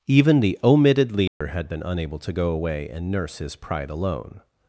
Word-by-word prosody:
Even 145 +2 +6
the 100 -7 +1
omitted 140 0 +6
leader 95 -7 -2
had 85 -3 -7
been 80 -2 -8
unable 85 -4 -6
to - - -8
go 85 -2 -2
away 80 -2 -4
and 85 +3 -8
nurse 90 -7 -5
his - - -8
pride 70 - -7
alone. 90 +5 -6
90 Hz, 190 wpm, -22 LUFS, 80-120 Hz, -, Even